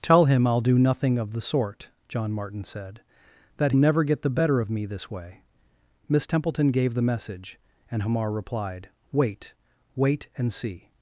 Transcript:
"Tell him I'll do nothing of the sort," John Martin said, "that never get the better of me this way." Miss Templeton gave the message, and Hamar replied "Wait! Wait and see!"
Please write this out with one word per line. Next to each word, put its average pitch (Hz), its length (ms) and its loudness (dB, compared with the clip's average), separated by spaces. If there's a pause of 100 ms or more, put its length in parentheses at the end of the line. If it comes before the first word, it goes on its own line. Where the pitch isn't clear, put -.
"Tell 165 240 6
him 131 220 4
I'll 120 140 2
do 123 180 4
nothing 127 380 2
of 107 160 -6
the 113 80 -6
sort," 110 480 -4 (180)
John 110 240 -4
Martin 104 320 -8
said, 101 380 -14 (560)
"that 143 180 0
never 147 280 4
get 147 200 0
the 143 60 0
better 139 320 2
of 107 100 -2
me 107 160 -4
this 98 260 -10
way." 92 300 -12 (680)
Miss 147 180 2
Templeton 151 440 0
gave 127 240 0
the 120 60 0
message, 110 580 -4 (320)
and 110 120 -2
Hamar 113 280 -2
replied 101 580 -6 (220)
"Wait! 131 420 -2 (420)
Wait 139 320 0 (100)
and 120 160 -2
see!" 95 360 -10 (120)